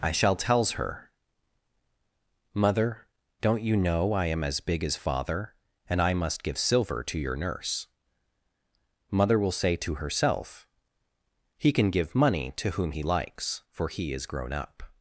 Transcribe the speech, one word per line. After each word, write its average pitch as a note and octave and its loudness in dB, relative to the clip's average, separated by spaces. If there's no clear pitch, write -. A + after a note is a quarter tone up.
I D#2+ 0
shall F#2+ 4
tells A#2+ 2
her, - -6
"Mother, G#2 2
don't A2 2
you A2 2
know, F2+ 2
I F#2 0
am D#2+ 0
as D2 -2
big E2+ -2
as D2+ -2
father, D#2+ -4
and F2+ 0
I F2+ 2
must E2+ -2
give D2+ -4
silver G#2 0
to - -6
your C2 -4
nurse." - -6
Mother G2+ 4
will G2 2
say F2 2
to D#2 -4
herself, - -2
"He D3 4
can G#2+ 4
give E2+ 0
money F2+ 2
to G2 -4
whom E2+ -2
he D2+ -6
likes, - -4
for D#2+ -4
he D2+ -4
is C2 -6
grown B1+ -6
up." - -8